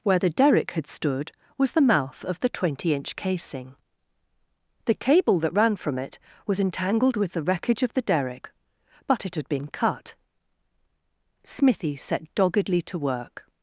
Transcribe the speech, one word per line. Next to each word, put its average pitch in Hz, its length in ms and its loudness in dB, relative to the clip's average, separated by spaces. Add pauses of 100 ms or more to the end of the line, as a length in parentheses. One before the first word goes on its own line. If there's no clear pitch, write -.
Where 190 160 2
the 180 100 2
derrick 254 420 4
had 156 160 -4
stood 139 440 -4 (260)
was 269 160 0
the 320 80 4
mouth 160 440 2
of 175 140 -4
the - 100 0
twenty 156 440 0
inch 143 220 -4
casing. 139 600 -6 (1080)
The 226 100 2
cable 254 460 2
that 160 120 -2
ran 214 240 2
from 131 240 -4
it - 200 -8 (280)
was 196 140 0
entangled 208 560 0
with 202 160 -2
the 156 100 -4
wreckage 185 400 0
of 247 120 -4
the 262 60 2
derrick, 131 500 -2 (560)
but - 180 0
it 180 100 -6
had 147 140 -6
been 143 180 -4
cut. - 480 -4 (1300)
Smithy 175 540 0
set - 380 -6
doggedly 185 480 2
to - 140 -8
work. 131 520 -6 (140)